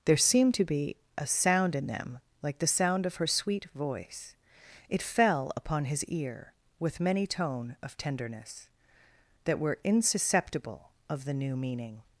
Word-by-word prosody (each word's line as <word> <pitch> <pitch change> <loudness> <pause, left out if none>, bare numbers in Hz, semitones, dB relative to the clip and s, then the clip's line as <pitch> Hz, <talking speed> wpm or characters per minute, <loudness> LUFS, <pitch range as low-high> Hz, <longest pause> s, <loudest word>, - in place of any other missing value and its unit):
There 155 -1 +6
seemed 250 - +7
to 195 - +3
be 145 -3 -3 0.2
a 145 - -5
sound 185 -1 +4
in 140 - -3
them 125 0 -8 0.2
like 145 0 -5
the 165 - -1
sound 185 +3 +4
of 180 0 -3
her 165 - -2
sweet 200 +4 +1
voice. 135 -4 -7 0.6
It 190 - -1
fell 200 - +3
upon 155 -2 -3
his 145 +1 -1
ear 140 -8 -7 0.3
with 165 -1 -3
many 190 +3 +1
tone 130 -10 -4
of 135 - -12
tenderness, 120 -6 -8 0.8
that - - +1
were 150 -1 -1
insusceptible 215 -1 +2 0.2
of 140 -3 -6
the 145 - -4
new 135 -1 -3
meaning. 120 -4 -6
150 Hz, 155 wpm, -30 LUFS, 135-185 Hz, 0.8 s, seemed